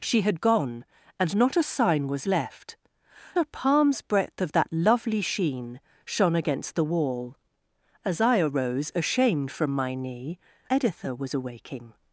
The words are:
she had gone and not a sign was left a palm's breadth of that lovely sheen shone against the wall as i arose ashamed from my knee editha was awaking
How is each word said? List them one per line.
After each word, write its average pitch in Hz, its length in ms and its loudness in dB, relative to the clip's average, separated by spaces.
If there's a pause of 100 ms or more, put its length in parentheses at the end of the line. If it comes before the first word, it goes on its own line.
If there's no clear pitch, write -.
she 226 200 2
had 185 200 0
gone 143 420 0 (360)
and 180 160 0
not 240 200 2
a 330 80 2
sign 160 440 0
was 139 180 -4
left 165 500 -4 (600)
a 339 80 2
palm's 285 560 2
breadth - 400 -2
of 180 120 -2
that - 200 2
lovely 214 480 2
sheen 131 600 -4 (260)
shone 175 280 2
against 160 400 -2
the 165 100 0
wall 131 520 -2 (680)
as 185 180 0
i 233 160 4
arose 135 560 0
ashamed 170 560 0
from 147 200 -2
my 131 240 -2
knee 131 440 -8 (320)
editha 196 460 -2
was 135 180 -6
awaking 120 600 -8 (180)